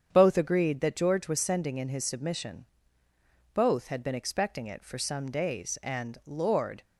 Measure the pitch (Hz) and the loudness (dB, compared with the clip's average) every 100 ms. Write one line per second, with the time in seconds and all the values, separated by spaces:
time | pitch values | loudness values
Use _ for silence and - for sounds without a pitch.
0 | _ 180 190 185 156 180 165 139 156 - | _ 8 8 8 2 2 2 2 -2 2
1 | 175 190 - 156 - 180 151 131 131 135 | 2 2 0 -4 0 -2 -2 -4 -4 -4
2 | - 123 151 160 113 92 120 _ _ _ | -6 -6 -6 -6 -8 -12 -18 _ _ _
3 | _ _ _ _ _ - 240 131 - 131 | _ _ _ _ _ 0 2 2 -2 -6
4 | 127 127 - - 202 - 110 - - 127 | -4 -4 -4 -2 -2 -4 -10 -12 -12 -8
5 | - 143 135 143 175 113 87 - - 127 | -6 -4 -4 -4 -4 -4 -8 -10 -6 -6
6 | 120 117 - 147 185 190 107 107 _ | -8 -12 -12 -4 0 0 -2 -10 _